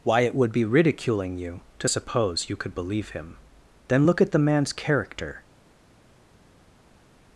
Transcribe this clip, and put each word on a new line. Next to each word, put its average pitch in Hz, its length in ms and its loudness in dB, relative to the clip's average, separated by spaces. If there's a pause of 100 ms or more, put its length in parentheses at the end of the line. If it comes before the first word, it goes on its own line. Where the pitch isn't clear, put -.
Why 117 180 4
it 120 120 0
would 123 180 2
be 117 140 0
ridiculing 110 720 0
you 87 240 -10 (180)
to - 80 -2
suppose 101 640 -2
you 101 80 -4
could 95 160 -10
believe 95 380 -4
him. 82 260 -12 (520)
Then 139 180 4
look 175 160 4
at 190 100 4
the 165 80 2
man's 147 340 2
character. - 720 -4 (1900)